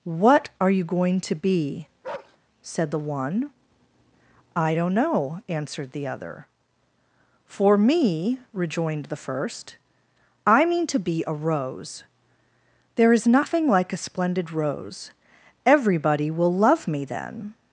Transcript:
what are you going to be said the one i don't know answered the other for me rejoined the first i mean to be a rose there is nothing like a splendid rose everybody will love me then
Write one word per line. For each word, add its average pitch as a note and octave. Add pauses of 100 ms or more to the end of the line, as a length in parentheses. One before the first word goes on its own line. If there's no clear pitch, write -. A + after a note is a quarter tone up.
what F#3+ (100)
are F#3+
you F#3+
going F3+
to -
be D#3+ (760)
said D#3+
the D#3+
one D3+ (1040)
i D#3+
don't F3
know G3+
answered D3+
the C#3+
other B2+ (1000)
for G3+
me A3+ (120)
rejoined D#3+
the D3
first - (720)
i A#3+
mean F4
to C4+
be E3
a D#3
rose D3 (920)
there A#3
is A#3
nothing D4
like F#3
a F#3
splendid F3+
rose D3 (520)
everybody D#3+
will E3+
love A#3
me C#3+
then G#2+ (180)